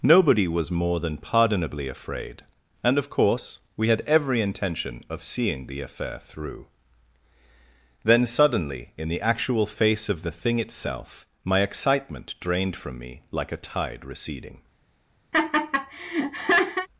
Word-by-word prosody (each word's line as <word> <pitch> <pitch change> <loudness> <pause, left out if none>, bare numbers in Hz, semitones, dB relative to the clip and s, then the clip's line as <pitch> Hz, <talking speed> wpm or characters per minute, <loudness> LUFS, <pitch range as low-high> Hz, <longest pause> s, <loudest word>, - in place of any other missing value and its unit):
Nobody 145 - +7
was 85 0 -2
more 85 0 0
than 80 -2 -4
pardonably 90 -12 +1
afraid, 65 - -9 0.4
and 125 +3 +3
of 145 0 -1
course - - +1 0.2
we 110 +1 +1
had 115 -1 +3
every 145 -6 +3
intention 95 - -4
of - - -7
seeing 65 -1 0
the 70 +1 -7
affair - - -8
through. 75 -1 -11 1.4
Then 120 +2 +6
suddenly 110 - +2
in 80 0 -5
the 85 - -3
actual 115 -1 +1
face 110 0 +2
of 85 -5 -2
the 85 - -3
thing 120 +4 -1
itself 115 - 0 0.2
my 95 +1 +3
excitement 135 +7 +1
drained 90 +1 -1
from 65 -7 -10
me 60 +1 -13
like - - -4
a - - -5
tide - - -4
receding. - - -5
100 Hz, 130 wpm, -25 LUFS, 80-120 Hz, 1.4 s, Nobody